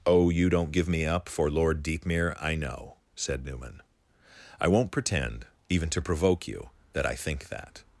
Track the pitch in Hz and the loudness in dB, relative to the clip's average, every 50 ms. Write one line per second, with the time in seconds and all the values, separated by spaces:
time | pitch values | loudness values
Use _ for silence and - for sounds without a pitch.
0 | _ 87 90 90 87 87 82 85 90 90 90 85 85 76 76 90 82 87 85 80 | _ 6 6 6 6 4 4 4 4 4 4 2 0 0 0 0 0 2 0 0
1 | 80 78 82 90 - - - - 78 73 73 80 82 80 80 76 71 80 80 78 | 0 0 0 -2 -4 -6 -2 0 0 2 2 2 2 2 2 0 -2 -4 -4 -4
2 | - 90 85 82 85 85 - - - 78 80 80 76 65 64 - - - - _ | -2 -2 0 0 0 -2 -2 -4 -4 -4 -2 -2 -4 -6 -8 -10 -14 -16 -18 _
3 | _ _ _ - - - 69 64 65 67 65 62 62 58 - - - _ _ _ | _ _ _ -8 -6 -4 -4 -6 -6 -8 -10 -10 -12 -14 -16 -18 -20 _ _ _
4 | _ _ _ _ _ - - - - - - - - 85 95 113 123 92 - 139 | _ _ _ _ _ -20 -20 -20 -20 -20 -4 0 2 4 4 4 4 2 -2 -4
5 | 123 - 101 76 65 60 55 57 - - _ _ _ _ 90 87 82 80 - - | -2 0 0 0 -2 -2 -6 -10 -14 -18 _ _ _ _ -2 0 0 0 -2 -4
6 | 73 - 85 76 90 95 90 87 - - 50 50 50 - _ _ _ _ - 71 | -2 -2 0 2 4 4 4 2 -2 -12 -10 -12 -12 -16 _ _ _ _ -4 -2
7 | 67 - - - - 80 76 67 - - - - - - _ - - _ _ _ | -2 -2 -4 -4 -4 -6 -6 -6 -8 -10 -12 -12 -12 -16 _ -20 -20 _ _ _